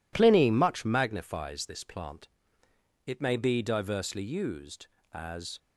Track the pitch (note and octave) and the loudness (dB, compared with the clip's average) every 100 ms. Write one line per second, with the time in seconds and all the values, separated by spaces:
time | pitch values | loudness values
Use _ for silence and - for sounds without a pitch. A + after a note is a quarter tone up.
0 | _ - A3+ G3+ B2+ A2 E3+ - A2 B2 | _ 4 6 8 6 6 2 0 -2 0
1 | B2 G#2 - E2 D2 D2 - - - G2 | 0 -4 -8 -8 -8 -10 -12 -12 -12 -12
2 | D#2 D#2 - _ _ _ _ _ _ _ | -12 -14 -20 _ _ _ _ _ _ _
3 | - B2+ C3+ B2 B2+ A#2+ A2 G#2+ G2 G2+ | -12 -4 -2 2 2 0 0 -2 -2 -4
4 | F#2 G2+ G2+ F3 E3+ D#2 C#2+ - - _ | -4 -8 -6 -6 -6 -8 -14 -20 -20 _
5 | _ D#2+ E2 E2+ F2 - _ | _ -12 -10 -10 -10 -14 _